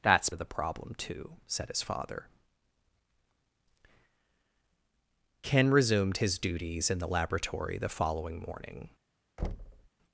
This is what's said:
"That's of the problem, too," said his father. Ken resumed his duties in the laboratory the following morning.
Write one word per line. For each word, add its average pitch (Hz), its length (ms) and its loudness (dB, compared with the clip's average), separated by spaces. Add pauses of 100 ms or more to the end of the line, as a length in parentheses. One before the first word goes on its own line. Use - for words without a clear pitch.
"That's 95 320 6
of 87 60 -10
the 85 60 -4
problem, - 500 -6
too," - 400 -10 (100)
said - 240 -6
his - 140 -4
father. - 460 -6 (3250)
Ken 135 260 6
resumed 110 480 6
his 101 220 0
duties 85 520 -2
in 92 80 0
the 85 80 -4
laboratory 85 720 -2
the 98 120 -4
following 80 560 -2
morning. - 440 -12 (1200)